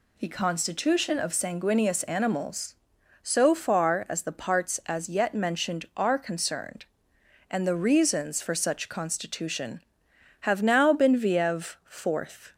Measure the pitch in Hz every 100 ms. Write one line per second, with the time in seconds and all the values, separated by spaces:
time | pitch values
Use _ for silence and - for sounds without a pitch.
0 | _ _ 175 - 185 170 - 165 302 339
1 | - 302 170 - 180 175 190 220 214 180
2 | - 175 233 156 - - - _ _ _
3 | _ _ - 240 269 320 - 196 165 165
4 | - 165 - 160 - 180 180 - - 165
5 | 170 180 240 214 180 170 - 170 - -
6 | 208 277 269 170 - 147 50 50 - _
7 | _ _ _ _ _ 190 185 175 202 302
8 | 311 160 151 151 - 170 175 151 - -
9 | 165 - - - 165 - 123 175 _ _
10 | _ _ - _ - 196 220 247 294 302
11 | 269 254 214 175 170 170 165 - _ -
12 | 185 156 - - -